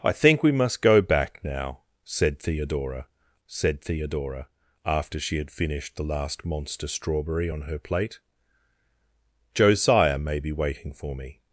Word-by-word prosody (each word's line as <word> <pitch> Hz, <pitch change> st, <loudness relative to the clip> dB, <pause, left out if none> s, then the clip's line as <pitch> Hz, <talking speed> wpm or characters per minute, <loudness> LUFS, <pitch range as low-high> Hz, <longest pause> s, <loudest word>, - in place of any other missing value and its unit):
"I -, -, +4 dB
think 150 Hz, 0 st, +6 dB
we 155 Hz, -, +6 dB
must 125 Hz, -5 st, +1 dB
go 110 Hz, -1 st, +8 dB
back 90 Hz, -, 0 dB
now," 70 Hz, -2 st, -7 dB, 0.2 s
said 70 Hz, -1 st, 0 dB
Theodora 75 Hz, -5 st, -5 dB, 0.4 s
said 75 Hz, -1 st, -1 dB
Theodora, 75 Hz, -5 st, -6 dB, 0.4 s
after 75 Hz, -1 st, -2 dB
she 80 Hz, -, -2 dB
had 75 Hz, -2 st, -6 dB
finished 75 Hz, -4 st, -5 dB
the -, -, -6 dB
last 75 Hz, 0 st, -4 dB
monster 75 Hz, -3 st, -5 dB
strawberry 80 Hz, +2 st, -2 dB
on 75 Hz, -3 st, -6 dB
her 75 Hz, 0 st, -7 dB
plate. -, -, -4 dB, 1.4 s
"Josiah 100 Hz, -8 st, +6 dB
may 75 Hz, 0 st, -3 dB
be 75 Hz, +1 st, -6 dB
waiting 75 Hz, -2 st, -4 dB
for 70 Hz, -2 st, -9 dB
me." 65 Hz, +1 st, -14 dB
75 Hz, 145 wpm, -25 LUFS, 70-80 Hz, 1.4 s, go